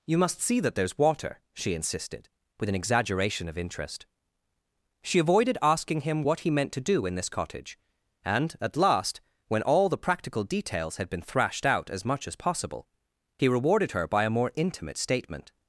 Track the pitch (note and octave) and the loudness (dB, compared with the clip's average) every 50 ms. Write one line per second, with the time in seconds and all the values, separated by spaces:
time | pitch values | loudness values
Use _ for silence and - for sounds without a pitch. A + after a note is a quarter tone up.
0 | _ - D#3+ E3+ F3+ E3+ - - - - A#3+ B3 F3+ A#2+ - G#2 F#2 F#2 - - | _ 2 4 4 4 2 0 -2 0 2 2 2 2 2 2 2 0 0 2 4
1 | D3 D3+ D#3 - - - - _ _ _ _ - - G#2+ F2 E2 E2 - - E2+ | 4 4 4 0 -6 -8 -8 _ _ _ _ -4 -2 -2 0 0 -2 -2 -4 -4
2 | - - - - - _ _ _ _ _ _ - A2+ G2+ G2 F#2+ F2 - A#2+ A#2+ | -6 -8 -12 -14 -14 _ _ _ _ _ _ -4 -2 0 0 0 2 2 2 2
3 | A#2+ - G2 F#2 G2 G#2 - - F2 E2 D#2 F2+ F2 F2 - - D2 - - - | 4 2 0 0 0 0 0 -4 -6 -4 -4 -4 -6 -4 -4 -6 -8 -8 -8 -16
4 | - _ _ _ _ _ _ _ _ _ _ _ _ _ _ _ _ _ _ _ | -16 _ _ _ _ _ _ _ _ _ _ _ _ _ _ _ _ _ _ _
5 | _ - - F3+ D#3 E3 F3 G#3+ A#3+ B3+ B3 - - D3+ D#3+ D#3+ - - E3+ D#3 | _ 2 2 4 4 6 4 4 4 4 0 2 2 2 2 2 0 -2 -2 -2
6 | C3+ D#3+ D#3 D#3 D3 C#3 E3 - - E3+ D3+ D3 C#3 - - C3 B2+ - G3+ D#3+ | 0 0 -2 0 2 0 0 0 0 0 2 2 0 0 -4 -4 0 0 2 2
7 | G2+ F2+ F2+ F2+ F2 - - F#2+ E2+ - - C2+ C2 - - _ _ _ _ _ | 2 0 -2 -2 -4 -4 -4 -4 -4 -4 -8 -12 -12 -14 -18 _ _ _ _ _
8 | _ _ _ _ _ F2+ G2+ A#2+ D3+ D#3+ - - A2+ A2 - C#3+ F#3 G3 C#3 F#2+ | _ _ _ _ _ 0 0 0 0 -2 -4 -4 -6 -4 0 2 4 4 4 2
9 | F#2 - - - _ _ _ _ _ _ A2 A2 - - D3 F3+ G3 F#3+ D3+ - | 0 -4 -8 -8 _ _ _ _ _ _ -2 0 2 4 4 4 4 2 0 -2
10 | - - F3 - - C3 - A2+ G2+ - F3+ G#3 - - - E2+ D#2+ D#2+ - - | 0 -2 -2 -2 -4 -6 -4 -4 -4 -2 -4 -4 -4 -4 -4 -4 -4 -4 -4 -6
11 | F#2+ E2+ F#2+ F2 - - - C3 A#2 G2 - - - C#3 B2 F2+ D#2 - - F#2+ | -6 -4 -6 -8 -8 -2 0 0 0 0 -2 -2 0 0 0 0 -2 -4 -8 -6
12 | - A#2 C#3 C#3 - - - - - F3+ E3 - - - - A#1 - _ _ _ | -4 -4 -4 -4 -6 -10 -12 -4 -4 -2 -2 -2 -6 -8 -8 -12 -14 _ _ _
13 | _ _ _ _ _ _ _ _ C#3+ C3 B2 B2 B2 D#3 G3 A3 F#3+ - - F#2+ | _ _ _ _ _ _ _ _ 2 4 4 4 2 2 2 2 2 0 0 -2
14 | E2 D#2 G#2 G#2 G#2+ A2 A2 A#2 B2 B2 _ D3+ E3 F#3 - - - D2 - - | -2 2 2 2 2 2 2 2 0 0 _ -2 -2 -2 -2 -6 -10 -10 -8 -8
15 | - - C3 B2+ - - D#2+ C#2+ - - _ _ _ | -2 0 -2 -2 -2 -6 -12 -12 -12 -16 _ _ _